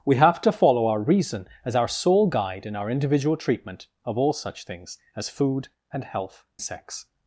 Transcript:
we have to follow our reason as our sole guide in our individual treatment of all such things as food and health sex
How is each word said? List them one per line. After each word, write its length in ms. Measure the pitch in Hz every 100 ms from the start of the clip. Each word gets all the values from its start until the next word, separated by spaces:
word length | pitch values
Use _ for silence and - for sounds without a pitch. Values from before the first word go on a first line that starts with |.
we 100 | -
have 260 | 131 156 170
to 100 | 226
follow 360 | - 160 123 113
our 140 | 107
reason 460 | 110 196 160 104 92 -
as 120 | 127
our 120 | 120 117
sole 400 | - 180 190 208
guide 380 | 120 95 95
in 100 | 107
our 140 | 104 104
individual 480 | 135 139 147 143 160
treatment 500 | - 117 - 92 - _
of 120 | - 113
all 160 | 143
such 320 | 147 98 -
things 320 | - 90 90 - _
as 140 | - -
food 400 | - 139 135 - _ _
and 100 | -
health 400 | - 92 95 - _ -
sex 440 | - 87 - - - _